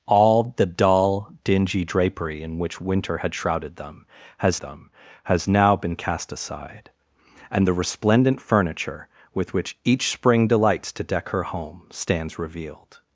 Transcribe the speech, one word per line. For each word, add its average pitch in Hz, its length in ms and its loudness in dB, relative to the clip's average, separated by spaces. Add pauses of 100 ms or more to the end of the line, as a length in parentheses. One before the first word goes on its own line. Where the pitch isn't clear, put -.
All 110 500 4
the 110 80 2
dull, 95 640 2 (120)
dingy 95 420 0
drapery 85 580 -2
in 80 160 -8
which 85 220 -6
winter 92 380 -2
had 82 140 -6
shrouded 80 420 -4
them 76 300 -16 (340)
has 92 220 0
them 73 320 -16 (360)
has 90 240 0
now 101 280 6
been 87 200 -6
cast - 360 -8
aside, - 580 -14 (600)
and 98 180 2
the 90 60 2
resplendent 113 680 2
furniture 80 680 -2 (260)
with 92 200 -4
which 92 300 -4
each 127 260 2
spring 117 380 2
delights 107 460 2
to 98 100 -6
deck 87 260 -4
her 92 140 -2
home 82 460 -10
stands 80 480 -4
revealed. 80 600 -12 (160)